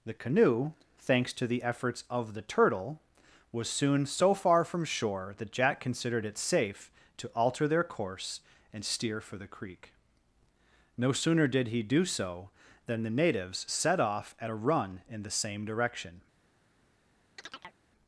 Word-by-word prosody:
The 110 - -9
canoe, 150 - +3 0.3
thanks 130 -2 +2
to 125 - -3
the 120 0 -1
efforts 120 0 -3
of 120 -3 -4
the 110 - -9
turtle, 155 - +2 0.5
was 115 -1 -4
soon 140 0 +2
so 180 +8 +5
far 180 -4 +5
from 170 +1 -4
shore 100 -9 -3
that 110 -3 -9
Jack 130 +3 +2
considered 125 -3 -3
it 105 0 -7
safe 110 - 0 0.3
to - - -8
alter 125 +6 +1
their 160 +3 +3
course 95 - -7 0.3
and 105 -1 -10
steer 110 +1 -2
for 105 - -13
the 100 +1 -14
creek. 90 -1 -15 1.0
No 125 +3 +2
sooner 160 +4 +4
did 130 -1 +1
he 115 +1 -2
do 145 - +3
so 95 - -4 0.4
than 115 -1 -2
the 110 - -3
natives 110 - +1
set - - +2
off 105 0 -1
at 115 -1 -6
a 110 - -5
run 110 - 0
in 110 -3 -10
the 105 - -11
same 105 -1 -2
direction. 110 -5 -4
120 Hz, 155 wpm, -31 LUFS, 105-140 Hz, 1.0 s, so